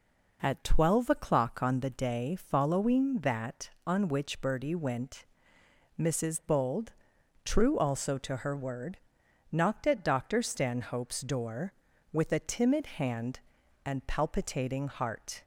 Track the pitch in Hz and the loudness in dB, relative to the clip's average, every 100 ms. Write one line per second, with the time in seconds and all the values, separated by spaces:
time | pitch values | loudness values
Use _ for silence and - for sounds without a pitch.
0 | _ _ _ _ 139 131 - - 160 220 | _ _ _ _ -4 -2 6 8 8 4
1 | 240 294 - 143 117 - 127 131 127 - | 2 -2 4 2 2 0 0 0 -2 -4
2 | 127 120 123 180 - 143 147 175 220 254 | -2 -2 -4 -6 0 0 2 2 2 2
3 | 269 247 139 113 113 - - - - 190 | 2 0 0 -2 -6 -10 -16 -10 -2 0
4 | 196 139 147 - 135 131 139 175 143 120 | 0 0 -2 -4 -4 -4 -4 -2 -2 -4
5 | 135 - - _ _ _ _ _ _ - | -6 -12 -20 _ _ _ _ _ _ -2
6 | 160 151 160 160 - 147 127 165 226 _ | 0 0 -4 -4 0 0 2 -2 -6 _
7 | _ _ _ _ - - 240 311 147 135 | _ _ _ _ 2 4 4 4 0 0
8 | - 135 - 131 143 143 131 123 135 196 | -2 -4 -4 -6 -4 -6 -6 -6 -8 -10
9 | _ _ _ _ _ 156 175 - 302 247 | _ _ _ _ _ 2 2 2 0 2
10 | 160 131 - 220 233 - 131 123 - 123 | 2 0 0 -2 -2 -2 0 -2 -4 -6
11 | 123 - 127 135 117 113 190 _ _ _ | -6 -8 -4 -4 -4 -6 -8 _ _ _
12 | _ 156 160 156 - - 247 294 294 - | _ -2 2 0 -2 0 2 2 -2 -4
13 | 131 117 117 127 _ _ _ _ - 139 | -4 -2 -6 -8 _ _ _ _ -6 -6
14 | - - 156 - - 143 127 131 139 - | -2 0 0 0 -2 -4 -2 -2 -4 -4
15 | 120 104 - - | -4 -4 -12 -14